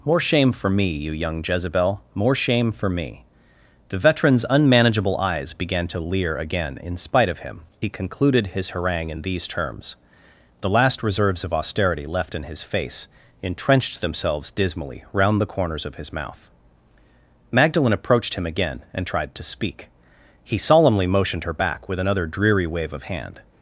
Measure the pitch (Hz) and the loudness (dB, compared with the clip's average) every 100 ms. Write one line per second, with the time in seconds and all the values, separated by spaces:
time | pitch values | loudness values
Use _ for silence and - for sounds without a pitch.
0 | 143 165 - 156 131 - 98 98 98 76 | 2 2 4 4 4 2 0 2 0 -2
1 | 76 78 82 80 80 90 87 90 90 101 | -4 -4 -4 -4 -2 -2 0 0 0 -2
2 | _ 101 110 135 - 120 117 104 98 87 | _ -2 0 0 0 0 0 -2 -4 -2
3 | 67 53 _ _ _ _ _ _ _ 95 | -6 -12 _ _ _ _ _ _ _ 2
4 | 147 156 156 127 107 139 147 123 117 110 | 2 4 4 4 4 2 6 6 6 2
5 | 98 92 95 80 67 - 87 90 87 90 | 0 0 -2 -2 -6 -8 -4 -2 -2 -4
6 | 82 95 85 73 80 90 76 67 87 87 | -2 -2 -2 -4 -4 -4 -4 -8 -8 -8
7 | - 135 101 80 65 50 - _ 107 - | 0 2 2 -2 -10 -14 -20 _ -8 -6
8 | 95 - 143 127 101 98 92 90 90 87 | -8 0 2 2 0 -4 -4 -2 -2 -2
9 | 80 78 92 90 - - 73 53 - - | -4 -6 -6 -6 -6 -6 -6 -8 -12 -14
10 | _ _ _ _ _ _ 98 110 131 - | _ _ _ _ _ _ 2 4 4 2
11 | 110 98 101 90 90 80 - - 95 76 | -2 2 0 0 -2 -2 -2 0 0 0
12 | 71 90 - 85 76 78 - 101 65 - | -4 -4 -4 -8 -8 -10 -4 -4 -2 -4
13 | - _ _ _ 95 90 - 135 - - | -4 _ _ _ -6 -4 2 2 2 -4
14 | 85 78 87 76 69 - 95 82 71 60 | -4 -2 -2 -2 -4 -2 -2 -2 -10 -12
15 | - 101 98 107 101 - 87 76 73 69 | -6 2 2 4 0 -2 -4 -4 -8 -10
16 | 73 78 58 - - _ _ _ _ _ | -10 -8 -10 -12 -20 _ _ _ _ _
17 | _ _ _ _ _ 123 156 156 127 98 | _ _ _ _ _ 4 4 4 2 0
18 | - 120 - - 82 85 85 64 - - | 2 2 2 -4 -4 -2 -2 -4 -8 -6
19 | 90 85 73 - - - 95 - - _ | -4 -4 -6 -6 -6 -4 -6 -8 -20 _
20 | _ _ _ _ - 113 - 160 151 104 | _ _ _ _ -4 0 6 8 8 6
21 | 90 98 92 87 85 80 92 - - 92 | 4 2 2 -2 -6 -2 -2 -4 -6 -2
22 | 95 98 82 87 107 98 85 82 78 71 | 0 0 -2 2 4 4 2 -2 -4 -8
23 | - 87 50 - - _ | -8 -10 -10 -16 -20 _